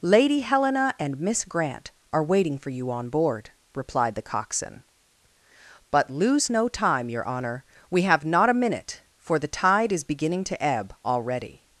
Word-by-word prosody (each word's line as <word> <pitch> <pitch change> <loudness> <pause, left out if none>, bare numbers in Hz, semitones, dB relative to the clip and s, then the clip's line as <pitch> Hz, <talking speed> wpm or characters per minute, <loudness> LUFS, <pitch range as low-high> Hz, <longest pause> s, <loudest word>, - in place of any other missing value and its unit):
"Lady 245 +11 +6
Helena 270 -1 +2
and 140 -2 -5
Miss 210 +7 0
Grant 160 -5 -4 0.2
are 155 +1 +2
waiting 175 -3 +2
for 140 0 -9
you 125 0 -6
on 120 0 -5
board," 150 -6 -1 0.2
replied - - -1
the - - -7
coxswain; - - -5 1.1
"but 145 -1 +3
lose 245 - +2
no 225 0 +2
time 130 - 0
your 115 -1 -5
honor, 125 0 -6 0.3
we 180 -1 +4
have 160 -4 +4
not 170 +8 +5
a - - +6
minute, 245 -3 -2
for 165 -3 -1
the 150 -1 -4
tide 200 +8 +3
is 175 -5 -1
beginning 155 +5 -2
to 185 -1 -5
ebb 110 -10 -1
already." 125 -1 -4
160 Hz, 170 wpm, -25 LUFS, 130-210 Hz, 1.1 s, Lady